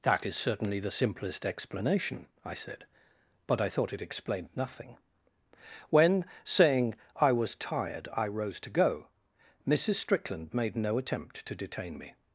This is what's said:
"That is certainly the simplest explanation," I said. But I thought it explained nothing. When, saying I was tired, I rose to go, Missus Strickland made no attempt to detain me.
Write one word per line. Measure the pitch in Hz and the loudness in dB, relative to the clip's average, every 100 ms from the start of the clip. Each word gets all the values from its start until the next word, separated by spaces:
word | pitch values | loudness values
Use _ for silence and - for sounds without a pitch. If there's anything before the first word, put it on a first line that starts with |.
"That | - 95 | 4 2
is | 101 - | 0 -2
certainly | - 107 107 101 | -2 -2 -2 -2
the | 98 | -4
simplest | - 120 95 98 - | 0 0 0 -6 -4
explanation," | 98 - - 95 113 190 - - - _ | -6 -6 -8 -2 0 0 -2 -8 -12 _
I | 87 | -12
said. | 85 - - - _ _ _ _ _ - | -10 -10 -12 -16 _ _ _ _ _ -2
But | 117 | 0
I | 101 | 2
thought | - 110 | 0 -2
it | 101 | -4
explained | 87 - - 98 85 | -8 -10 -4 -6 -4
nothing. | - 127 - - - _ _ _ _ _ - - - - | -6 -6 -8 -16 -18 _ _ _ _ _ -20 -20 -20 4
When, | 151 170 190 175 - | 6 6 4 -2 -12
saying | - - 160 131 120 - - - | -2 6 6 6 2 -2 -16 2
I | 143 | 4
was | 120 113 - | 4 0 -4
tired, | - 151 95 - - | -4 -4 -4 -6 -6
I | - 107 | -4 -2
rose | 104 107 92 | -2 -4 -6
to | - | -2
go, | 139 165 76 - _ _ _ _ _ - | 4 4 2 -8 _ _ _ _ _ 0
Missus | 147 - 196 | 2 2 -2
Strickland | - 190 - 87 82 | 2 0 0 -8 -4
made | 123 117 113 | -2 -2 0
no | 107 117 | 0 0
attempt | 131 98 - - - | -2 -6 -6 -14 -10
to | 98 | -8
detain | 95 - 90 73 | -6 -6 -8 -10
me. | - _ _ | -12 _ _